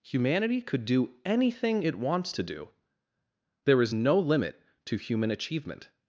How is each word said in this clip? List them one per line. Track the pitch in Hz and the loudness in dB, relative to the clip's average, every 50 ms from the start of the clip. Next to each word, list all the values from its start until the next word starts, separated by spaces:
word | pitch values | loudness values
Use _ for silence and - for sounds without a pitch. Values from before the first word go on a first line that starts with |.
| _ | _
Humanity | - - 131 123 131 156 190 214 226 247 254 | -4 -2 0 2 2 2 0 0 0 -2 -4
could | 240 - - 131 113 | -2 -4 -4 -4 0
do | 107 123 127 123 - - _ _ | 2 2 2 2 0 -6 _ _
anything | - 214 247 262 247 240 - - 226 220 214 | -2 0 2 2 0 0 0 -2 0 0 0
it | 165 165 139 | 0 -2 -2
wants | 95 120 135 170 180 175 - | -2 -2 -2 -2 -2 -4 -4
to | - - 92 | -6 -6 -6
do. | 82 78 76 78 - _ _ _ _ _ _ _ _ _ _ _ _ _ _ _ _ _ _ _ | -6 -8 -10 -12 -16 _ _ _ _ _ _ _ _ _ _ _ _ _ _ _ _ _ _ _
There | 139 139 127 | 4 4 6
is | 120 107 | 4 2
no | 117 110 113 135 160 196 | 0 0 2 2 2 2
limit | 180 143 156 147 98 78 - _ _ _ _ _ _ | 2 2 2 0 0 -2 -6 _ _ _ _ _ _
to | - 120 | -6 -6
human | 101 - - 120 110 113 110 | -6 -2 -2 -2 0 0 0
achievement. | 107 104 - - 156 160 143 92 67 - - - _ _ _ | -2 -4 -6 -6 -6 -8 -6 -8 -12 -12 -16 -20 _ _ _